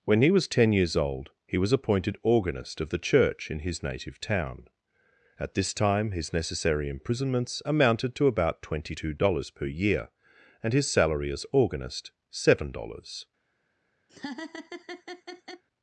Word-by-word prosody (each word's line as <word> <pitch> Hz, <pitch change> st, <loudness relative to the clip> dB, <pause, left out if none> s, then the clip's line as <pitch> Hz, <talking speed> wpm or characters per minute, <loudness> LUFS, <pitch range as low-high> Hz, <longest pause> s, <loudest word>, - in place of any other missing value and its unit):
When 105 Hz, +3 st, +4 dB
he 155 Hz, -, +8 dB
was 190 Hz, -3 st, +4 dB
ten 115 Hz, -3 st, +4 dB
years 90 Hz, -5 st, +2 dB
old 70 Hz, -1 st, -2 dB, 0.2 s
he 90 Hz, -, -2 dB
was 95 Hz, +2 st, +1 dB
appointed 105 Hz, -6 st, +1 dB
organist 85 Hz, -, 0 dB
of -, -, -5 dB
the -, -, -2 dB
Church -, -, +2 dB
in 80 Hz, -, -5 dB
his 85 Hz, +2 st, -6 dB
native 65 Hz, -4 st, -8 dB
town. 65 Hz, -, -4 dB, 0.7 s
At -, -, -8 dB
this 95 Hz, -1 st, 0 dB
time 105 Hz, +1 st, +1 dB
his 85 Hz, -5 st, -6 dB
necessary 80 Hz, -3 st, -1 dB
imprisonments 125 Hz, -, -3 dB
amounted 130 Hz, -4 st, +2 dB
to 145 Hz, -, +3 dB
about 90 Hz, -11 st, +1 dB
twenty 80 Hz, +1 st, -7 dB
two 80 Hz, 0 st, -6 dB
dollars 95 Hz, +5 st, 0 dB
per 70 Hz, -, -7 dB
year, 95 Hz, +9 st, -1 dB, 0.5 s
and 115 Hz, +1 st, -2 dB
his 140 Hz, 0 st, +2 dB
salary 75 Hz, -3 st, +2 dB
as 70 Hz, -, -6 dB
organist 85 Hz, -, 0 dB, 0.2 s
seven 70 Hz, -4 st, +2 dB
dollars. -, -, -11 dB
95 Hz, 145 wpm, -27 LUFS, 75-120 Hz, 0.7 s, he